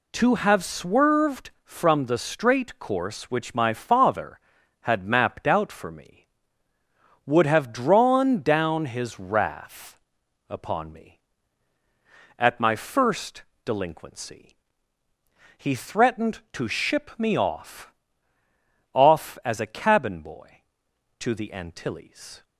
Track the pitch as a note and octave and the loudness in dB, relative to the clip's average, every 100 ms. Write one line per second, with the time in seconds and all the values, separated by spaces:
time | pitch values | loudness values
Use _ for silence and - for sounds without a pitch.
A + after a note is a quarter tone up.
0 | _ - B3 A3+ G3 G#3 - - F3 A3+ | _ 0 2 4 4 2 0 -10 -2 2
1 | D4 D4+ D#4 B3+ - _ _ - E3+ D3+ | 4 4 0 -4 -16 _ _ 0 2 2
2 | B2 A#2+ - - A3+ C4+ A#3+ - - F#2+ | 0 -4 -4 -2 0 0 -2 -14 -6 -4
3 | F2+ - - B2 - B2 A2+ A2 - B3 | -4 -10 -6 -6 -4 0 0 -2 0 4
4 | A#3 F#2 C#2+ - _ _ _ _ - A2 | 4 2 -12 -18 _ _ _ _ -2 -2
5 | F#2+ B2 A2+ - C#3+ F#3 G3+ - E2 D#2+ | 2 2 2 0 0 0 0 -10 -14 -14
6 | - _ _ _ _ _ _ _ _ _ | -20 _ _ _ _ _ _ _ _ _
7 | _ _ - D#3 D3+ D#3 B2+ A2 B2+ G3+ | _ _ 0 2 4 2 2 -6 4 6
8 | B3 C4 C4+ A#3 C#3 D3+ D#3+ D#3+ D3+ A#2+ | 6 4 2 0 2 2 0 -2 -4 -6
9 | A#2+ - F#2 G#2+ F2 D2+ - - - _ | -8 -8 0 2 2 -4 -18 -20 -20 _
10 | _ _ _ _ _ G2+ - F2 D#2+ D#2+ | _ _ _ _ _ -12 -6 -6 -6 -16
11 | - _ _ _ _ _ _ _ _ _ | -20 _ _ _ _ _ _ _ _ _
12 | _ - _ _ A#2+ - A2+ A2 - C4+ | _ -20 _ _ 0 2 -2 -2 -4 -2
13 | B3 F3+ - - - _ - G#2 F2+ D#2 | 0 -2 -12 -16 -20 _ -8 -6 -8 -12
14 | C2+ - - - _ _ _ _ _ _ | -20 -18 -18 -18 _ _ _ _ _ _
15 | _ _ _ _ _ _ C#3+ C3 - G3 | _ _ _ _ _ _ -4 -4 -4 2
16 | B3 A#3+ A3+ - _ - A2+ - - D4 | 2 4 -4 -4 _ -6 -4 -4 -2 -4
17 | - - A3 D#3 F#2 D#2+ - - - _ | -4 -4 -2 0 0 -4 -16 -20 -20 _
18 | _ _ _ _ _ _ _ _ _ C3 | _ _ _ _ _ _ _ _ _ 4
19 | C#3+ D#3 - - B2+ A2 A2 - A3 G#3+ | 6 6 0 -8 -6 -4 -6 -2 2 2
20 | B2 E2+ D#2 D#2 - _ _ _ _ _ | 2 -8 -14 -18 -20 _ _ _ _ _
21 | _ _ B2+ G#2+ G#2+ G2 E2+ - C#3+ E2 | _ _ -6 -4 -6 -10 -12 -10 -10 -10
22 | - - - - _ | -16 -20 -20 -20 _